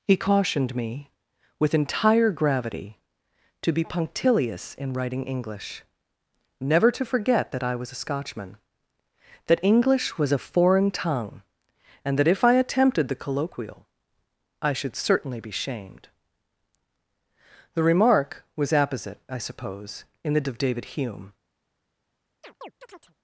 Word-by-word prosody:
He 195 -2 +5
cautioned 185 -12 +1
me, 125 +4 -6 0.5
with 150 +1 +2
entire 215 +9 +4
gravity, 125 - -2 0.6
to - - +1
be 165 +1 0
punctilious 160 - -1
in 135 -1 -6
writing 130 +1 -4
English; 120 -6 -8 0.8
never 160 - +5
to 265 - -4
forget 245 -1 +1
that 130 -1 -5
I 125 0 -1
was 125 0 -8
a 130 - -8
Scotchman, 110 -9 -7 0.9
that 165 - +4
English 240 +7 +3
was 145 -3 0
a 140 - +3
foreign 185 +7 +3
tongue, 145 - -4 0.6
and 140 0 -1
that 145 +2 +4
if 185 +6 +3
I 240 0 +7
attempted 255 - +3
the 135 - -5
colloquial, 140 - -5 0.7
I - - 0
should - - -5
certainly 125 -3 0
be 110 -1 -12
shamed: 100 -3 -7 1.7
the 165 - +1
remark 175 - +4
was 150 0 -1
apposite, 135 -9 0
I 130 - -6
suppose, 100 -3 -9 0.2
in 150 -2 -1
the 150 -2 +1
of 120 -4 -6
David 125 0 -3
Hume. 100 -8 -6
140 Hz, 125 wpm, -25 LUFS, 125-180 Hz, 1.7 s, I